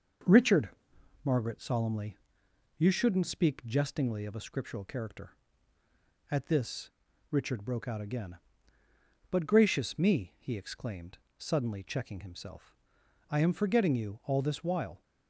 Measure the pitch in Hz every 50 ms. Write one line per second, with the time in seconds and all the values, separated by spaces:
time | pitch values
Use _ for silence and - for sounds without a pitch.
0 | _ _ _ _ - - 180 247 254 - 208 151 104 - - _ _ _ _ -
1 | - _ _ - - 139 127 127 110 113 113 - - - 131 117 117 113 113 107
2 | 104 107 95 _ _ _ _ _ _ _ _ _ _ _ _ _ 156 190 180 -
3 | - 240 185 185 170 - - _ 180 151 135 - - 113 113 143 147 - - -
4 | 135 120 110 104 104 104 98 113 - - - 139 - - - 107 98 - - 127
5 | 113 104 - - 90 - _ _ _ _ _ _ _ _ _ _ _ _ _ _
6 | _ _ _ _ _ _ 147 139 - - 165 143 120 - - - - - _ _
7 | _ _ _ _ _ _ - 143 131 - 127 104 101 117 123 117 - 123 113 104
8 | 104 101 120 120 104 90 87 - _ _ _ _ _ _ _ _ _ _ _ _
9 | _ _ _ _ _ _ - 185 160 - 202 220 226 196 - 151 120 - - -
10 | 170 208 196 123 90 - _ _ _ - 120 101 - - - - - 120 101 90
11 | 85 90 - _ _ _ _ _ - - 170 151 123 117 104 98 92 - - 135
12 | 110 - 104 87 - 92 85 - - 92 85 85 - - _ _ _ _ _ _
13 | _ _ _ _ _ _ 151 151 156 175 180 - 214 190 208 233 202 170 135 117
14 | 110 101 98 - _ - 135 135 135 151 147 - - 170 185 175 120 90 95 -
15 | _ _ _ _ _